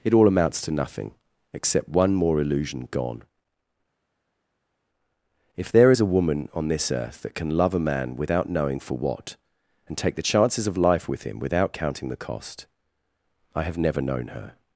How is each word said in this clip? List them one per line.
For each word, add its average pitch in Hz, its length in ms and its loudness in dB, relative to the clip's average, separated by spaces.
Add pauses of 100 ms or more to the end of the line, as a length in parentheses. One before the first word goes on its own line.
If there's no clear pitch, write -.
"It 113 100 2
all 110 140 8
amounts 90 340 2
to - 100 -6
nothing 60 420 -6 (400)
except - 360 -2
one 92 260 2
more 85 260 2
illusion 71 500 -2
gone. 60 320 -6 (2250)
If - 160 -8
there 123 200 8
is 127 100 6
a 104 120 4
woman 80 420 2
on 80 140 -2
this 78 240 -2
earth 60 300 -6
that - 140 -12
can 80 140 -6
love 87 240 2
a 92 60 0
man 67 360 -2
without 73 340 -2
knowing 71 300 -2
for - 180 -8
what, 65 400 -6 (500)
and 80 100 -8
take - 180 -2
the 82 60 -6
chances 107 460 2
of 90 100 -4
life 87 300 2
with 67 160 -6
him 53 160 -10
without 85 340 -2
counting 71 360 -6
the 64 80 -6
cost, - 500 -12 (880)
I 78 80 -2
have 82 140 -6
never 78 240 0
known 65 280 -4
her. 55 260 -14 (200)